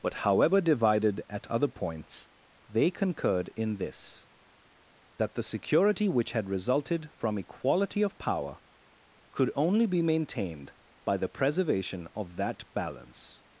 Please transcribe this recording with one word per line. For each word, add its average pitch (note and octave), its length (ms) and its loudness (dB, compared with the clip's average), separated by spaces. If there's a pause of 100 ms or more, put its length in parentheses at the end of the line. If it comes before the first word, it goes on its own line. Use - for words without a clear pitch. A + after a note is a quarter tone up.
But F#2 140 -2 (100)
however C3+ 360 6
divided G#2+ 680 4
at G#2 180 -6
other A#2+ 200 0
points, E2 600 -6 (400)
they A#2 220 2
concurred G#2+ 640 0
in A2 220 -2
this - 500 -8 (920)
that G#2+ 180 -2
the A#2 80 -2
security G3 680 2
which B2 220 2
had G#2 180 -2
resulted C#3 680 0
from G#2+ 220 -2
equality F3+ 640 0
of G#3 160 -2
power D2+ 420 -2 (720)
could C3 240 0
only F#3 300 2
be F3+ 160 0
maintained A#2+ 720 -2 (320)
by G2+ 120 2
the F#2 120 -2
preservation C3+ 880 0
of F2 220 -6
that G2+ 260 -4 (100)
balance. C2+ 680 -8 (160)